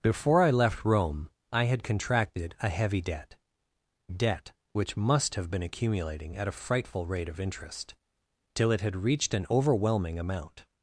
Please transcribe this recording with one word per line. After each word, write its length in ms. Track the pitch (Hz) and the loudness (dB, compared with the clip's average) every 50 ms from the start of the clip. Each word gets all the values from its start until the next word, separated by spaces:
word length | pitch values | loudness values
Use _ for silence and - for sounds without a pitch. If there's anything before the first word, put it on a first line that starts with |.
Before 400 | - 113 110 - - 147 156 175 | 2 2 0 2 2 4 4 6
I 80 | 180 156 | 6 6
left 340 | 123 123 120 113 - - - | 4 4 4 2 0 0 2
Rome 460 | 107 110 104 90 78 76 76 78 - _ _ _ _ - | 4 4 4 4 0 -2 -4 -6 -10 _ _ _ _ -2
I 120 | 120 120 | 0 2
had 180 | 120 131 123 - | 2 0 -2 0
contracted 720 | - 110 98 - - 123 117 110 - _ 92 82 82 - _ | -2 -2 -2 0 2 2 2 2 0 _ -6 -6 -6 -6 _
a 100 | - 104 | -2 -2
heavy 320 | 82 87 113 101 101 95 | 0 0 0 0 0 0
debt 340 | 87 92 82 80 - _ - _ _ _ _ _ _ _ _ _ _ _ _ _ _ - | -2 -2 -6 -6 -8 _ -20 _ _ _ _ _ _ _ _ _ _ _ _ _ _ -12
debt, 400 | 92 90 117 113 92 - _ - _ _ _ _ _ | -2 0 0 0 0 -2 _ -18 _ _ _ _ _
which 240 | 104 98 - - | -2 -2 -2 -2
must 380 | 107 104 117 143 147 - - - | -2 2 2 2 2 2 0 -2
have 160 | 104 90 82 | -4 -4 -2
been 100 | 98 92 | -2 -2
accumulating 720 | 87 85 - - 120 113 107 95 82 78 78 76 78 78 92 | -2 -4 -4 -2 0 0 2 0 -2 -4 -6 -8 -8 -10 -6
at 100 | 101 101 | -4 -4
a 100 | 98 - | -4 -6
frightful 480 | - - - 123 127 - - - 95 85 | -6 -4 -2 -2 -2 -2 -4 -6 -6 -4
rate 240 | 85 92 90 85 82 | -2 -2 -4 -4 -4
of 100 | 80 87 | -6 -4
interest, 540 | 95 95 - - - - - - - - - _ _ _ _ _ _ _ _ _ _ _ _ | -4 -4 -4 -6 -12 -14 -12 -14 -14 -14 -16 _ _ _ _ _ _ _ _ _ _ _ _
till 160 | - 113 113 | 2 4 4
it 100 | 113 101 | 4 2
had 220 | 101 107 95 92 95 | 0 -2 -2 0 0
reached 320 | 117 147 147 - - - | 0 0 0 0 0 0
an 100 | 101 90 - | -2 0 2
overwhelming 680 | 113 127 139 151 131 101 101 110 113 104 90 82 82 | 2 2 4 4 2 4 4 2 2 2 0 -2 -4
amount. 500 | 85 85 90 95 90 78 - _ - - _ _ _ | -4 -4 -4 -4 -4 -6 -10 _ -20 -20 _ _ _